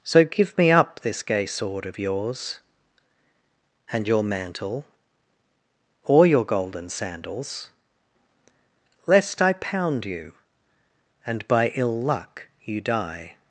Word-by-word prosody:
So 165 0 +7
give 190 +5 0
me 170 -2 +6
up 165 -2 +5
this 115 -3 -4
gay 100 -2 0
sword 95 0 -5
of 95 +2 -11
yours, 100 +5 -4 1.3
and 110 -3 -3
your 110 -1 +3
mantle, 100 - -6 1.2
or 150 +5 +8
your 145 -10 +5
golden 95 -3 -4
sandals, 90 -4 -8 1.4
lest 200 +2 +4
I 185 +1 +6
pound 175 - -3
you, 85 -5 -9 0.9
and 115 -2 -6
by 115 -1 +3
ill 120 -3 -1
luck 145 +3 -4 0.2
you 105 -1 -6
die. 85 -8 -4
115 Hz, 115 wpm, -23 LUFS, 95-150 Hz, 1.4 s, or